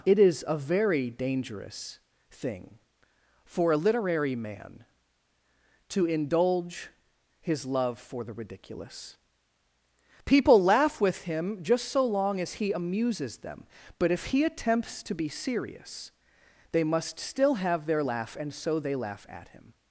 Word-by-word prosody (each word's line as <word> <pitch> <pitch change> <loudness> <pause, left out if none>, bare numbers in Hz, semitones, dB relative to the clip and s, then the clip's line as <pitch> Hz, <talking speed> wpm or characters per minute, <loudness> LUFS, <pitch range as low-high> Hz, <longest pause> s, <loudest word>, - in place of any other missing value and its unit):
It 195 +2 +7
is 190 -5 +6
a 155 - 0
very 160 - +1
dangerous 130 -3 -6 0.3
thing - - -9 0.7
for 170 -2 +1
a 155 - +4
literary 170 - +1
man 105 -4 -11 1.0
to 190 -3 +1
indulge 170 +3 0 0.5
his 155 -7 -3
love 130 -2 -1
for 125 -1 -9
the 115 +1 -12
ridiculous. 105 -4 -13 1.1
People 275 -7 +8
laugh 235 +10 +4
with 190 -3 +2
him 175 +5 -4
just 240 +7 +2
so 265 +1 +3
long 200 -3 0
as 175 - -4
he 205 -2 -2
amuses 180 - -2
them; - - -14 0.3
but 175 -1 +3
if 175 0 -1
he 270 +2 +3
attempts 235 -8 -1
to 210 - -6
be 160 -5 -3
serious, 190 - -6 0.6
they 165 0 +3
must 160 0 -1
still 275 +1 +2
have 170 -5 -1
their 155 -2 +1
laugh, 120 -5 -4
and 150 -1 -7
so 160 +1 -2
they 140 -2 -3
laugh 105 -6 -7
at - - -16
him. - - -25
170 Hz, 140 wpm, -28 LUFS, 140-200 Hz, 1.1 s, People